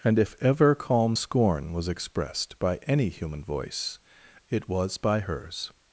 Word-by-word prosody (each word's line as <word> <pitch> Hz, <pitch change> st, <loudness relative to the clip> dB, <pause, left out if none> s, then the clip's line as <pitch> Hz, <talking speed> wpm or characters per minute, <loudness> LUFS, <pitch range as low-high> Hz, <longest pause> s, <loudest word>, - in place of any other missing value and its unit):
And 110 Hz, -2 st, +4 dB
if 110 Hz, -1 st, +2 dB
ever 145 Hz, +3 st, +7 dB
calm 115 Hz, -4 st, +2 dB
scorn 95 Hz, -, +1 dB
was 85 Hz, 0 st, -3 dB
expressed 90 Hz, -1 st, -4 dB
by 90 Hz, -1 st, 0 dB
any 135 Hz, -6 st, +2 dB
human 75 Hz, -3 st, -8 dB
voice, -, -, -5 dB, 0.5 s
it -, -, -3 dB
was 95 Hz, 0 st, -1 dB
by 105 Hz, +3 st, +2 dB
hers. 80 Hz, -, -6 dB
100 Hz, 150 wpm, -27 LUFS, 85-115 Hz, 0.5 s, ever